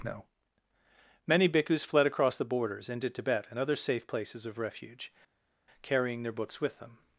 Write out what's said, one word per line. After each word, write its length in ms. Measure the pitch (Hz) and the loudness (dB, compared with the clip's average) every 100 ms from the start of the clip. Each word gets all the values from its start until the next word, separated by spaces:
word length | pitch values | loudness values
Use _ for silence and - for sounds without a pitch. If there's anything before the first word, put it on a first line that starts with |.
No. 220 | 110 104 - _ _ _ _ _ _ _ _ _ - | -8 -8 -14 _ _ _ _ _ _ _ _ _ 2
Many 220 | 170 185 | 4 6
Bhikkhus 380 | 156 147 160 - | 4 4 0 4
fled 200 | 147 143 | 4 4
across 320 | 143 131 - | 4 2 2
the 100 | 120 | -2
borders 440 | 123 113 101 101 | 0 -2 -4 -8
into 200 | 120 123 | -4 -4
Tibet 380 | - 113 113 - | -4 0 -2 -2
and 100 | 117 | -6
other 160 | 135 147 | -2 -2
safe 320 | - 120 - | 0 -2 -2
places 380 | 113 104 113 113 | -6 -6 -8 -10
of 120 | 107 | -6
refuge, 540 | 110 - 110 123 - _ _ _ _ _ _ _ | -6 -6 -16 -14 -16 _ _ _ _ _ _ _
carrying 400 | - 135 127 120 | -2 0 0 -4
their 100 | 117 | -6
books 280 | 113 107 - | -6 -8 -4
with 200 | 147 - | -6 -6
them. 200 | 117 120 _ | -20 -20 _